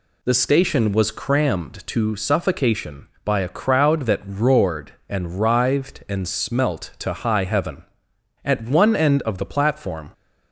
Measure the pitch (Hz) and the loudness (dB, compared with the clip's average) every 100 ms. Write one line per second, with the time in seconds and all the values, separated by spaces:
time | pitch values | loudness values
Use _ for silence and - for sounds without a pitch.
0 | _ _ - 123 - 151 185 139 107 101 | _ _ -2 -2 2 2 4 2 2 2
1 | 107 - - 143 147 92 78 - - 117 | 0 -2 0 2 2 0 -4 -12 -6 -2
2 | 110 107 - 156 185 - 123 104 76 71 | -2 -2 0 0 0 0 0 0 -6 -12
3 | - _ - 104 90 - - 131 147 160 | -18 _ -2 0 -2 -4 0 2 4 2
4 | 120 101 98 98 120 131 95 78 73 - | 0 -2 -2 0 4 4 4 -2 -10 -20
5 | _ 98 87 92 110 120 123 139 135 - | _ -4 -4 0 2 2 2 0 -4 -14
6 | - 98 90 - - 120 120 82 - - | -6 -4 -4 -6 -4 -2 -2 -4 -12 -8
7 | - 87 117 104 95 104 85 69 - _ | -8 -4 0 0 2 0 -2 -10 -18 _
8 | _ _ _ _ - 135 117 147 214 220 | _ _ _ _ -4 -2 0 4 4 4
9 | 151 139 - 95 - - 147 - 95 80 | 2 2 0 -4 -4 -2 -2 -2 -8 -8
10 | 73 _ _ _ _ | -12 _ _ _ _